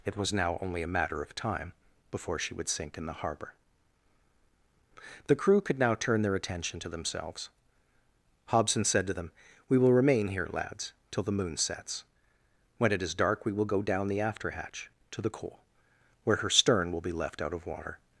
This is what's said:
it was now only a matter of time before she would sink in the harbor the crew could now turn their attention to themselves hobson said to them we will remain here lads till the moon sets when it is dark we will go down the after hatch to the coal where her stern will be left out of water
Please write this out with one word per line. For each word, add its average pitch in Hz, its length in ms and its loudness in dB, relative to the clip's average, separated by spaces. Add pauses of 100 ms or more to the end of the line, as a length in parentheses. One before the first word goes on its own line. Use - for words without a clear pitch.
it 101 140 -4
was 98 160 -2
now 87 280 0
only 90 200 -4
a 87 160 -2
matter 78 240 -2
of - 140 -10
time 90 380 -6 (360)
before 85 300 -4
she - 160 -6
would 82 140 -6
sink - 280 -6
in 80 80 -6
the 78 160 -8
harbor - 320 -8 (1700)
the 143 80 8
crew 196 260 6
could 147 160 -2
now 120 180 4
turn 110 280 2
their 101 120 2
attention 90 440 -4
to 90 100 -10
themselves 80 600 -8 (1000)
hobson 110 360 4
said 95 240 2
to 95 60 -4
them 85 180 -6 (380)
we 131 80 6
will 127 160 8
remain 127 360 6
here 92 220 -4
lads - 420 -6 (180)
till 104 120 -2
the 101 80 -2
moon 92 240 -2
sets - 480 -6 (760)
when 113 120 4
it 95 120 0
is 90 100 -4
dark 101 320 2
we 110 60 0
will 104 140 0
go 101 180 0
down 98 240 0
the 101 140 -2
after 107 300 -4
hatch - 380 -12 (220)
to - 100 -10
the 107 80 -2
coal - 340 -10 (600)
where 107 140 4
her 101 120 -4
stern 92 420 4
will 85 100 -4
be 87 120 -6
left 80 280 -4
out 78 120 -4
of 82 140 -8
water 78 340 -10 (180)